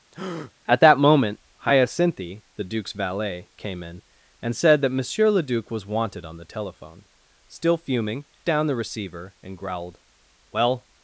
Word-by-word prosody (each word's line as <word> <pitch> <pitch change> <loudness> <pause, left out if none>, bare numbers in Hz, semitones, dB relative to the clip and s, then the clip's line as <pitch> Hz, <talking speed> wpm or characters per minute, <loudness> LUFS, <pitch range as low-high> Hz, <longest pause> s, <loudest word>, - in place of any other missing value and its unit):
At 120 +1 +4
that 155 -3 +10
moment, 140 -7 +5 0.2
Hyacinthe, 130 - +1
the 105 - -5
duke's 105 -1 -5
valet, 100 -1 -5
came 95 -4 -9
in 85 +1 -14 0.4
and 120 0 -3
said 150 +3 +5
that 135 -1 +1
monsieur 130 - +2
le 195 -4 +2
duc 120 -7 -4
was 110 -4 -6
wanted 105 -4 -4
on 80 0 -13
the 85 - -15
telephone. 100 +2 -11 0.4
Still 170 +1 0
fuming, 130 -5 -4 0.2
down 155 -2 +1
the 140 - 0
receiver 100 -5 -7
and 95 0 -13
growled: 90 -2 -9 0.5
"Well? 120 +1 0
110 Hz, 150 wpm, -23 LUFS, 95-140 Hz, 0.5 s, that